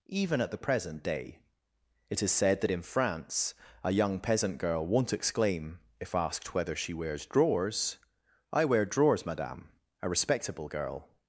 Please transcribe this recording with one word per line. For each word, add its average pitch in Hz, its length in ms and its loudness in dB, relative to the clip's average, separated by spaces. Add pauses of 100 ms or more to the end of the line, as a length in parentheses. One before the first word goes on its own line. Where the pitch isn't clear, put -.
Even 180 340 0
at 98 100 0
the 104 60 -4
present 87 460 -2
day, 64 400 -4 (640)
it 104 120 -2
is 101 100 2
said 98 300 4
that 104 100 0
in 87 100 -2
France, 90 720 -2 (300)
a 92 80 2
young 98 280 2
peasant 107 380 0
girl 82 280 0
won't 113 280 2
exclaim, 87 680 0 (200)
if - 160 -8
asked 82 380 -2
whether 85 220 0
she - 180 -6
wears 80 320 -4
drawers: 110 720 0 (540)
"I 160 140 2
wear 117 200 4
drawers, 131 400 4
Madame? 78 440 -6 (320)
A 92 80 -2
respectable 87 580 -2
girl!" 69 440 -6 (180)